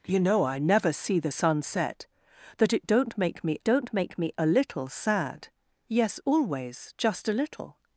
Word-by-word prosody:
You 190 +1 +1
know, 195 +3 +4
I 135 +1 -2
never 180 +3 +4
see 175 +4 -1
the 155 -2 -3
sun 155 +1 +1
set - - -4 0.5
that 225 0 +4
it - - -1
don't 230 +1 +2
make 175 -3 -2
me 155 -2 -1
don't 245 0 +1
make 185 -2 -2
me 165 -2 -2
a 160 - +1
little 155 - +1
sad; 215 +9 -2 0.4
yes, 230 -2 +1
always, 140 - -1
just 220 -1 -1
a - - +3
little. 285 +7 -5
190 Hz, 180 wpm, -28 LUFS, 155-225 Hz, 0.5 s, know